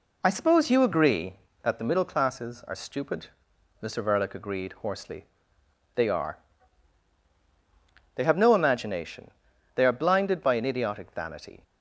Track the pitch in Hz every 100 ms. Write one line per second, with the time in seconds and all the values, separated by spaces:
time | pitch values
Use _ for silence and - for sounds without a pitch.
0 | _ _ 190 196 320 330 - 254 254 160
1 | 151 95 90 - _ _ 117 - 117 185
2 | - 151 131 - 120 120 - - - 139
3 | 143 - - _ _ _ _ _ - -
4 | 104 101 95 95 101 98 92 - 107 95
5 | - 80 _ _ _ _ _ _ _ -
6 | 113 87 76 - _ _ _ _ _ _
7 | _ _ _ _ _ _ _ _ _ _
8 | _ - 139 156 233 208 151 123 110 92
9 | 80 - - _ _ _ _ - 127 120
10 | 160 190 196 180 143 120 127 127 110 104
11 | 90 - 82 78 - - _ _